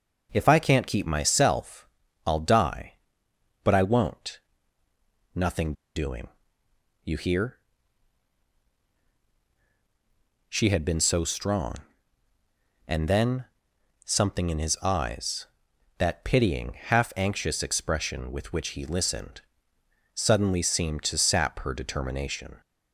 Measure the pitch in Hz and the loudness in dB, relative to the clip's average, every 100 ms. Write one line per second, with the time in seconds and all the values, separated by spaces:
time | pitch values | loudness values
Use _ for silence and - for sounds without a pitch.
0 | _ _ _ 107 - 160 - 131 - 110 | _ _ _ 2 6 6 6 2 4 -2
1 | 80 76 73 - 135 64 - - _ _ | 0 -2 0 4 4 2 -4 -20 _ _
2 | _ _ - 80 80 113 82 - - _ | _ _ -2 -2 4 4 4 -4 -14 _
3 | _ _ _ _ _ _ - 98 95 120 | _ _ _ _ _ _ 4 4 6 4
4 | 87 - - - _ _ _ _ _ _ | 2 -4 -16 -16 _ _ _ _ _ _
5 | _ _ _ - 87 - 80 73 _ - | _ _ _ -2 -2 0 -4 -4 _ -6
6 | 67 60 - _ _ _ _ _ _ _ | -4 -6 -12 _ _ _ _ _ _ _
7 | - 80 90 90 120 - _ _ _ _ | -6 -4 0 0 -2 -6 _ _ _ _
8 | _ _ _ _ _ _ _ _ _ _ | _ _ _ _ _ _ _ _ _ _
9 | _ _ _ _ _ _ _ _ _ _ | _ _ _ _ _ _ _ _ _ _
10 | _ _ _ _ _ - 107 95 76 82 | _ _ _ _ _ 0 2 2 0 0
11 | - 87 82 - 98 101 64 62 - _ | 2 0 -2 -4 -2 -2 -2 -8 -14 _
12 | _ _ _ _ _ _ _ _ - 80 | _ _ _ _ _ _ _ _ -4 -2
13 | 80 101 120 127 123 _ _ _ _ _ | 2 4 2 -2 -8 _ _ _ _ _
14 | - - 101 - 87 78 80 - 92 92 | -4 0 0 0 -2 -2 -2 -2 0 0
15 | 62 58 - - - _ _ _ _ _ | -2 -6 -8 -10 -12 _ _ _ _ _
16 | 87 - - 131 110 65 60 - - 117 | -2 -2 0 2 2 0 -6 -12 0 2
17 | 117 - 98 98 82 - - - - 78 | 2 -2 -2 -2 -4 -4 -4 -4 -2 -4
18 | - 67 64 69 - 82 - - 69 87 | -4 -8 -8 -10 -6 -6 -6 -8 -4 -2
19 | - 58 50 - _ _ _ _ _ _ | -2 -4 -10 -18 _ _ _ _ _ _
20 | _ - - 107 101 90 85 - 82 76 | _ -4 2 4 4 2 0 -2 -2 -2
21 | - 82 - 95 71 - 71 65 64 71 | -4 0 2 2 0 -4 -8 -6 -6 -6
22 | 65 67 69 - 65 - _ _ _ | -4 -6 -6 -8 -12 -20 _ _ _